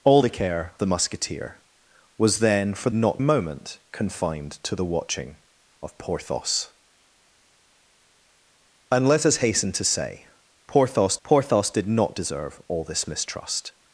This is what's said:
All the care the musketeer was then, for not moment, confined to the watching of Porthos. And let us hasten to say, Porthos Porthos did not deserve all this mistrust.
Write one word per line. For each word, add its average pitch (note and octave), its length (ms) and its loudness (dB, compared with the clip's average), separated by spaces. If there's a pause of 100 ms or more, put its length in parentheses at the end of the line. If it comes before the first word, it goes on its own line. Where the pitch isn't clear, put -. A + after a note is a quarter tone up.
All C#3 200 8
the B2 100 2
care E2+ 480 -4
the G#2 80 0
musketeer - 720 -4 (560)
was A2 220 4
then, G2+ 340 2
for - 200 -4
not A2 260 2
moment, A2+ 580 -2 (140)
confined D#2+ 580 -4 (140)
to - 100 -6
the F#2 100 -4
watching D#2+ 520 -6 (440)
of - 160 -12
Porthos. - 760 -6 (2250)
And B2+ 160 2
let D#3 180 4
us D3 120 4
hasten G2+ 360 0
to G2 120 -4
say, - 420 -4 (400)
Porthos B2 560 4
Porthos B2+ 480 2
did G#2 200 -2
not A2 260 0
deserve D2 540 -8
all D#2+ 160 -4
this D#2 200 -6
mistrust. - 720 -8 (180)